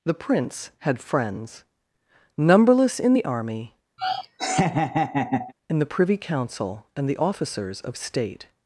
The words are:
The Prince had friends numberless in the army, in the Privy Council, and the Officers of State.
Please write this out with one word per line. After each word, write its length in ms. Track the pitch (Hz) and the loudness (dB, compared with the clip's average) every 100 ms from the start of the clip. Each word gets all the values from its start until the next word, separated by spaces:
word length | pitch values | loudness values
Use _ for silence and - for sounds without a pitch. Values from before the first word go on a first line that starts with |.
The 100 | 160 | -2
Prince 560 | 160 - 226 123 - - _ | -4 0 0 0 -8 -14 _
had 220 | 151 127 | -2 -2
friends 640 | - 147 110 104 113 - _ _ _ _ _ _ _ - | 0 -2 0 -6 -12 -16 _ _ _ _ _ _ _ 0
numberless 640 | 156 190 226 254 262 - | 6 8 8 6 4 2
in 120 | 240 | 2
the 140 | 254 | 2
army, 520 | 151 120 113 110 113 _ _ _ 740 762 - _ 698 - 185 - 147 156 151 139 - 254 - - _ | 2 -4 -4 -8 -10 _ _ _ -6 -4 -8 _ -2 0 2 0 0 0 0 -2 -2 -2 -4 -16 _
in 100 | 160 | -2
the 60 | |
Privy 300 | 147 - 180 | 0 0 2
Council, 720 | 202 - 147 120 - 98 107 - | 0 -2 -4 -4 -6 -6 -8 -12
and 140 | - 139 | -4 -4
the 80 | - | 0
Officers 640 | 170 196 151 - 95 98 | -2 -2 -6 -6 -8 -8
of 160 | - - | -10 -10
State. 500 | - 135 107 - - _ | -6 -4 -4 -8 -20 _